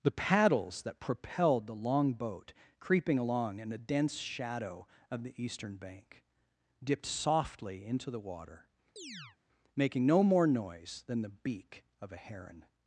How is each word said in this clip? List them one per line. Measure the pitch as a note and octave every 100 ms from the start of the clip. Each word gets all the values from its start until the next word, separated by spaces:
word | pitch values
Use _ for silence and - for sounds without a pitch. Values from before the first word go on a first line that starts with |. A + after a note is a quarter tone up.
The | C#3+
paddles | - - G3 G#3+ B2+ F2+ -
that | A2 -
propelled | - B2 - - E3+ B2 G#2+
the |
long | A2 A2+ C#3 C#3+
boat | A2+ A#2 F2+ - - - _
creeping | - F#3 - C3+
along | A#2+ A#2+ A2+ G2
in | A2
the |
dense | A2 A2+ C#3+ D3+
shadow | - - - A#2+ A#2+ G2+ F2+ F#2+ - _
of | A#2+
the | B2 -
eastern | A#2+ - G#2+ G2
bank | F#2+ F#2+ _ - _ _ _ _ _ _
dipped | B2+ C#3+ -
softly | - D3+ D#3+ C3+ - G#2 F#2+
into | G#2 B2+ -
the | A#2
water, | G2 E2+ D#2+ E2 _ _ _ - D#4 G3 C#3+ _ _ _ _
making | - C3+ C3
no | B2+ F3
more | G3+ F#3
noise | E3 B2 F#2+ E2 F2 - -
than | A#2+
the | G#2
beak | G2+ C#3 G#2 - - _ _
of | F#2+
a | F#2
heron. | - G2+ F2 E2+ - _